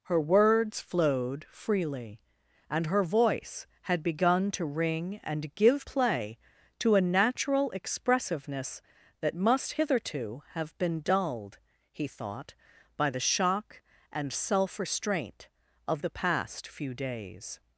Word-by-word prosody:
Her 170 -2 +2
words 215 +7 +5
flowed 140 -4 0
freely, 140 - -3 0.5
and 160 +2 -1
her 200 +4 +3
voice 230 - +1 0.2
had 180 -3 0
begun 175 +4 +3
to 180 - -2
ring 165 +6 -2
and 150 -1 -5
give 245 +7 +4
play 175 - 0 0.4
to 220 -3 +5
a - - +7
natural 245 +9 +3
expressiveness 170 - -2 0.4
that - - -1
must 230 +9 +2
hitherto 150 - -1
have 160 -2 -6
been 165 -3 -1
dulled, 150 - -1 0.3
he - - -5
thought, - - -10 0.4
by 150 0 +2
the 130 -2 -5
shock 190 - +1 0.3
and 145 -4 -4
self 195 - 0
restraint 185 - -3 0.4
of - - -2
the - - -3
past - - -2
few 135 -4 -7
days. 120 -8 -8
175 Hz, 125 wpm, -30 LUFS, 145-210 Hz, 0.5 s, a